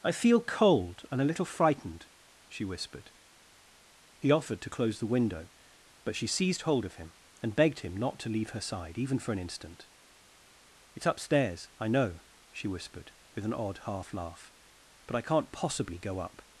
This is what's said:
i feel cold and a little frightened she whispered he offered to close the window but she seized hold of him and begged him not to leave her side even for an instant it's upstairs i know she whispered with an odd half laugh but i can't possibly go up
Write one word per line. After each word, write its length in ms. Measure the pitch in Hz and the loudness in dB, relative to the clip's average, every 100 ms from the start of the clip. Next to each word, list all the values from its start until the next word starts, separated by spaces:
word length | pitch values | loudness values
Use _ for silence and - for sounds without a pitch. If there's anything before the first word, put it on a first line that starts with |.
i 80 | 185 | 0
feel 300 | 165 233 233 | 4 6 6
cold 640 | - - 214 139 90 92 - | 4 6 8 8 4 -8 -4
and 100 | 131 | 0
a 40 | |
little 200 | 139 165 | 0 0
frightened 600 | 170 - 165 147 95 85 - - - - - | -4 4 4 4 -4 -12 -16 -20 -20 -20 -18
she 180 | - | -6
whispered 460 | 101 87 - - - - - - - - - - - - - - | -6 -4 -8 -12 -16 -20 -20 -20 -20 -20 -20 -20 -20 -20 -20 -2
he 120 | 135 | 4
offered 300 | 151 - 104 | 4 2 -6
to 80 | - | -6
close 300 | - 117 107 | -2 -2 0
the 80 | 110 | 0
window 420 | 123 113 82 - - - - - - | 2 2 0 -12 -20 -20 -20 -20 -10
but 120 | - | -6
she 120 | 107 113 | -4 -4
seized 360 | - 185 180 | 0 0 0
hold 220 | 160 139 | 2 2
of 100 | 95 | 0
him 180 | - 82 - - - | -10 -16 -18 -20 -6
and 140 | 113 | -2
begged 240 | 104 160 - | 4 4 2
him 180 | - 95 | -8 -4
not 220 | 127 - | -4 -4
to 100 | 113 | -4
leave 220 | 110 110 | -2 -2
her 100 | 110 | -6
side 360 | - 101 82 85 | -6 -8 -8 -6
even 220 | 131 135 | -2 -2
for 120 | - | -2
an 80 | 101 | -4
instant 480 | 87 - 85 85 - - - - - - - - - - - | -4 -10 -14 -18 -20 -20 -20 -20 -20 -20 -20 -20 -20 -20 -20
it's 100 | - | -2
upstairs 640 | 170 - - 143 120 87 - - | -2 -2 0 2 2 -4 -12 -6
i 80 | 110 | 0
know 340 | 131 113 82 - - - | 2 2 -2 -16 -20 -20
she 160 | - 107 | -8 -6
whispered 440 | 90 - 90 - - - | -6 -8 -14 -18 -20 -14
with 100 | - | -6
an 80 | 104 | -4
odd 260 | 120 104 95 | -2 -4 -6
half 260 | - 98 92 | -6 -6 -6
laugh 400 | 101 85 82 - - - - - - | -6 -8 -10 -20 -20 -20 -20 -20 -20
but 100 | - | -6
i 60 | 120 | -4
can't 300 | - 156 - | 2 2 2
possibly 480 | - 165 - 107 87 | -4 -4 -2 -4 -4
go 180 | 101 92 | -6 -4
up 240 | 85 - - - | -6 -10 -20 -20